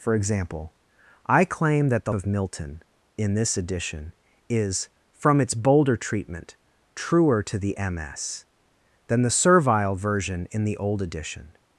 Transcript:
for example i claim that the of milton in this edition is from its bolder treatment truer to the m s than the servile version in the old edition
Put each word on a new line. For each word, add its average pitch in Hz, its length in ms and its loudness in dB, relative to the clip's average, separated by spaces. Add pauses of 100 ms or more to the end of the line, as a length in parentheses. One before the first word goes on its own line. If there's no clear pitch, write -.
for 113 140 0
example 95 580 -2 (540)
i 147 180 6
claim 151 440 2
that 117 160 0
the 107 80 -2
of 98 140 -4
milton 92 560 -4 (340)
in 104 160 0
this 110 240 0
edition 85 560 -6 (340)
is 104 440 -2 (200)
from 143 300 2
its 123 140 -2
bolder 135 420 4
treatment - 580 -8 (400)
truer 151 500 2
to - 120 -6
the 98 220 -2
m 95 180 -4
s - 480 -12 (600)
than 117 160 2
the 120 100 2
servile 120 640 4
version 92 560 -2
in 107 140 -2
the 107 120 -2
old 101 240 -2
edition 80 560 -10 (220)